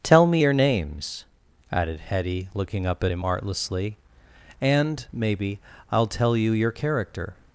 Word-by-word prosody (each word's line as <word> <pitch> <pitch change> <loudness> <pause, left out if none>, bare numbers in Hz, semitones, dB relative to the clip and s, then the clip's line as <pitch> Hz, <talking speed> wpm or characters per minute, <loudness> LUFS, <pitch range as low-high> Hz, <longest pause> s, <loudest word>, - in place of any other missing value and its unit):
"Tell 165 +1 +9
me 170 -2 +4
your 145 -2 +5
names," 95 - 0 0.5
added 80 -3 -1
Hetty, 90 +2 -4
looking 100 -1 -4
up 90 - -3
at 95 - +2
him 90 +1 -4
artlessly, 95 +2 -3 0.6
"and, 145 0 +2
maybe, 105 -3 -2 0.3
I'll 115 0 +3
tell 120 +3 +1
you 110 0 +2
your 110 +1 +2
character." 150 -4 -3
105 Hz, 145 wpm, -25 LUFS, 90-130 Hz, 0.6 s, Tell